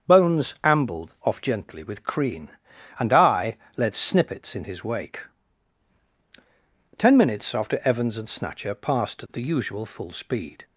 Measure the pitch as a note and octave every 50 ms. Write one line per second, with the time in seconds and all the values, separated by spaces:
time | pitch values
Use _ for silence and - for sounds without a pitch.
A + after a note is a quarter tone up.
0 | _ - F3+ F#3+ F3+ E3+ E3+ D#3 C3+ - - _ - D3+ D3+ D3+ C#3 G#2+ E2+ E2
1 | E2+ - _ _ - B2+ - - - C3+ A#2 G#2 F2+ - - D#2+ D#2 A2+ G#2 -
2 | _ - - D#3 C#3+ B2 F2 D#2+ D#2 - - _ _ _ - - - - - -
3 | B2 G#2+ B2 D#3 F3+ D3+ A2 F2+ F#2 A2+ A2+ _ _ _ _ - A#2+ G#2+ - -
4 | - - - F#3 - - G2 - - - - G#2 E2+ - F#2 E2 - G#2+ A#2 G#2
5 | D#2 - - - - - _ _ _ _ _ _ _ _ _ _ _ _ _ _
6 | _ _ _ _ _ _ - _ _ _ _ _ _ _ _ _ _ _ _ -
7 | - A#3+ C#4 C4 G3+ B2+ G#2+ G#2 - - - A2 G#2+ - - - - C3+ A#2+ A#2
8 | A#2+ A#2 G#2+ A2+ A2 - - - - E2 - - - G#2 G#2 _ - - C#3 B2
9 | G#2+ - - - - - - A#2+ A#2+ C#3+ E3+ C3+ G#2 - G2+ G#2 A2+ - - -
10 | G2+ F2 F#2 - - _ B2+ A2+ E2+ - - - - _ _